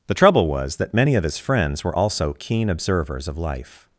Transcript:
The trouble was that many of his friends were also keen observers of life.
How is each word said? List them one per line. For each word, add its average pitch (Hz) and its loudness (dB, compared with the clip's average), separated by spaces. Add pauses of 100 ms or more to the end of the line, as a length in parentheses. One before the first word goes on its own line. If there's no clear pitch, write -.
The 107 -2
trouble 156 6
was 69 -2
that - -4
many 131 4
of 95 2
his 78 -4
friends 80 -2
were 87 -2
also 85 0
keen 113 -2
observers 78 -2
of 73 -8
life. 73 -8 (120)